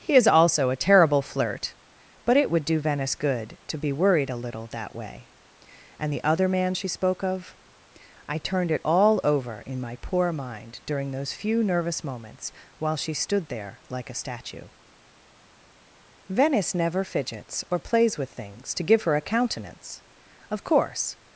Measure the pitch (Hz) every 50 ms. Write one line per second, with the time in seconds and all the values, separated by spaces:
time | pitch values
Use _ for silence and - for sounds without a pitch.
0 | - - 302 262 202 214 143 160 165 170 - - 135 127 131 - - 190 202 190
1 | 170 147 147 143 135 - - 139 120 107 120 127 - - - - - - - -
2 | - - - - _ - 247 285 294 - 160 165 143 156 160 156 143 156 143 143
3 | 135 135 - - - 143 131 117 113 - - - - - - 143 151 147 139 139
4 | 180 202 185 156 139 131 127 120 120 123 - 113 113 110 - 117 107 - - 117
5 | 110 - - - 123 - _ _ _ - _ _ - - - - - - - -
6 | - 151 143 - - - 160 165 190 185 185 185 185 185 185 - - 185 - -
7 | - 185 185 - - 185 185 185 180 - - - - - - _ - _ _ -
8 | - - - - - - 147 160 - - 190 185 180 165 160 - - 151 165 180
9 | 202 214 220 208 - 147 151 139 123 123 110 107 - - 131 127 123 117 120 -
10 | - - - 180 180 175 165 151 131 127 117 107 113 117 120 - - - 147 139
11 | 139 139 135 131 139 - - - - 214 226 233 226 202 180 175 165 170 165 -
12 | - 147 127 117 113 110 127 - - - - - - - _ - 156 156 160 147
13 | - - 151 - - - 202 202 165 - 131 110 101 98 - - - - 127 127
14 | 123 - 143 - - 139 123 117 - - - - - - - _ _ - - _
15 | _ - _ - - - _ _ _ _ _ _ - - _ _ _ _ _ -
16 | - - - - _ - 185 208 277 320 302 214 185 - - 170 165 165 160 185
17 | 190 - - 156 127 - 117 107 - - - - - - 180 170 - - - 233
18 | 233 226 - - 135 - - - 107 101 101 104 - - - - 170 151 220 220
19 | - 170 147 151 - - 214 233 247 240 - 123 101 87 - - - - - -
20 | - - - - - - - - - - 208 202 - - 320 285 - - - -
21 | - - - - - - -